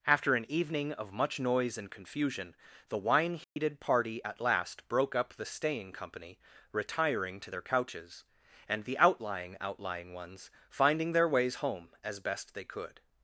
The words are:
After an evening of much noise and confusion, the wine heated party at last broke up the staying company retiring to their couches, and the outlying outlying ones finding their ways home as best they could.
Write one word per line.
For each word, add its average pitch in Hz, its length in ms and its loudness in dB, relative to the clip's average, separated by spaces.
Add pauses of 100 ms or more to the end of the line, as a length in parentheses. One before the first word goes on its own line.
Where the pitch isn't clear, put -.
After 147 260 6
an 117 160 2
evening 151 440 0
of 101 200 -6
much 131 260 0
noise 123 380 2
and 101 140 -10
confusion, 101 640 -4 (340)
the 110 80 0
wine 143 380 2
heated 151 440 -4
party 117 440 2
at 107 160 -8
last 110 480 0
broke 135 260 2
up 123 200 0
the 143 120 -8
staying 117 460 -4
company 87 480 -12 (340)
retiring 104 680 0
to - 120 -12
their 92 120 -6
couches, 92 640 -2 (420)
and 107 160 -2
the 127 140 -4
outlying 101 640 4
outlying 90 500 -6
ones 90 400 -12 (180)
finding 160 440 2
their 170 160 4
ways 127 260 2
home 95 480 -6
as 101 160 -6
best 92 360 -6
they 95 100 -8
could. - 340 -10 (240)